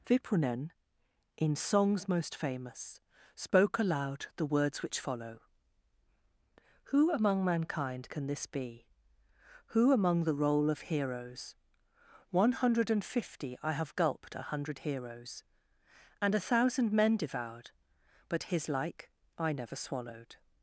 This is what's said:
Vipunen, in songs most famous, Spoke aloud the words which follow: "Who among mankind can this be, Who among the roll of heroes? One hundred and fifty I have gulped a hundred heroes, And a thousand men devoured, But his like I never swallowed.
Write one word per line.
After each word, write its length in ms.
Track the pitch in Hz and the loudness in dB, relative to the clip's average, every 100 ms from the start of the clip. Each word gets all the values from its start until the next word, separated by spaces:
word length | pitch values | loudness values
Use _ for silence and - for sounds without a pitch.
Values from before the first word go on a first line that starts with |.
Vipunen, 640 | - 254 - 190 135 120 151 _ _ _ _ _ _ - | 2 0 2 0 2 -2 -8 _ _ _ _ _ _ -2
in 180 | 156 | 0
songs 520 | 147 - 202 202 202 - | 0 2 2 2 0 0
most 280 | 175 - | -2 -4
famous, 640 | - 147 127 127 - - - _ _ - | -6 -6 -6 -10 -14 -18 -18 _ _ -20
Spoke 440 | - - 185 202 - | -16 2 4 4 2
aloud 480 | 208 147 139 139 - | 0 0 -2 -6 -10
the 100 | - | -4
words 380 | 147 147 147 - | 0 2 2 -2
which 160 | 175 - | -6 -6
follow: 460 | - 120 117 113 _ _ _ _ _ _ _ _ _ _ _ _ _ _ | -4 -6 -8 -14 _ _ _ _ _ _ _ _ _ _ _ _ _ _
"Who 280 | - 277 320 | 0 4 4
among 320 | 269 214 190 | 4 2 2
mankind 640 | 185 170 165 - 135 127 127 | 2 0 0 -2 -4 -4 -6
can 180 | 156 139 | -6 -4
this 200 | 147 - | -6 -6
be, 420 | 139 127 117 _ _ _ _ _ _ - - _ | -6 -6 -12 _ _ _ _ _ _ -20 -20 _
Who 240 | 226 247 | 2 4
among 320 | 254 185 170 | 6 4 4
the 100 | 160 | 2
roll 360 | 143 147 147 147 | 2 4 4 2
of 100 | 151 | 0
heroes? 720 | - 156 135 123 123 127 - _ _ _ _ _ _ - _ | -2 -2 -2 -4 -8 -12 -16 _ _ _ _ _ _ -20 _
One 220 | 175 226 | 2 2
hundred 380 | 240 247 233 226 | 4 2 2 2
and 140 | 214 | 0
fifty 540 | - 247 - - 127 123 | 0 -4 -4 -8 -8 -4
I 100 | 156 | -4
have 220 | 147 156 - | -2 -4 2
gulped 380 | 160 - - | 2 0 -10
a 80 | 110 | -12
hundred 380 | - 147 143 143 | -6 -4 -4 -6
heroes, 640 | 156 135 123 120 120 - _ _ _ _ _ - - _ | -6 -6 -8 -12 -14 -18 _ _ _ _ _ -20 -20 _
And 140 | 202 | 0
a 60 | 202 | 0
thousand 520 | - 233 247 - 226 | 2 2 4 2 2
men 240 | 214 220 220 | 4 4 2
devoured, 540 | 147 131 117 117 - _ _ _ _ _ _ | -2 -4 -6 -10 -18 _ _ _ _ _ _
But 160 | 165 | -4
his 240 | - 170 - | 0 -2 0
like 420 | 139 147 - - _ _ - | -2 -2 -8 -20 _ _ -4
I 160 | 160 | -2
never 240 | 143 120 127 | -2 -6 -10
swallowed. 600 | - 131 120 113 117 - _ _ | -6 -6 -6 -12 -18 -20 _ _